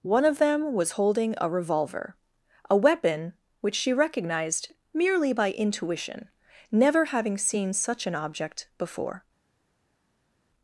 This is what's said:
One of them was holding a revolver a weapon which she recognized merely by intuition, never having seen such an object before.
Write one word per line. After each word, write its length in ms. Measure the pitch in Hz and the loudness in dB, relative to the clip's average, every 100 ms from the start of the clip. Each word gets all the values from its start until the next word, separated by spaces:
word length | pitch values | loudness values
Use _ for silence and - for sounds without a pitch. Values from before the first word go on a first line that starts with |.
One 240 | 185 233 | 2 4
of 140 | 302 285 | 4 4
them 340 | 294 294 302 | 2 2 0
was 200 | 226 170 | 0 0
holding 440 | - 202 208 226 220 | 2 2 2 -2 -2
a 120 | 170 | -2
revolver 640 | 180 170 156 147 - - - _ _ _ _ - | -2 0 -2 -2 -6 -10 -16 _ _ _ _ 2
a 60 | 202 | 6
weapon 560 | 269 330 170 151 165 - _ _ | 6 4 0 0 -6 -12 _ _
which 160 | 208 208 | -4 -2
she 160 | 254 | 0
recognized 800 | 254 320 269 170 160 160 - - _ _ | 2 0 0 -2 -4 -2 -6 -8 _ _
merely 400 | 311 359 370 285 | -2 2 2 2
by 200 | 233 202 | 2 0
intuition, 760 | - 214 202 170 170 - - - _ _ - _ | 0 -2 -2 -4 -6 -6 -12 -16 _ _ -20 _
never 340 | 214 269 320 | 4 4 4
having 320 | 311 247 220 202 | 2 -2 -2 -2
seen 380 | - 214 190 | -2 -2 -2
such 320 | 190 - 240 190 | -2 -4 -4 -4
an 80 | |
object 520 | 156 156 160 156 - - _ | -4 -6 -6 -8 -8 -18 _
before. 460 | 175 - 69 190 _ _ _ _ _ _ _ _ _ _ _ _ _ _ | -8 -6 -6 -8 _ _ _ _ _ _ _ _ _ _ _ _ _ _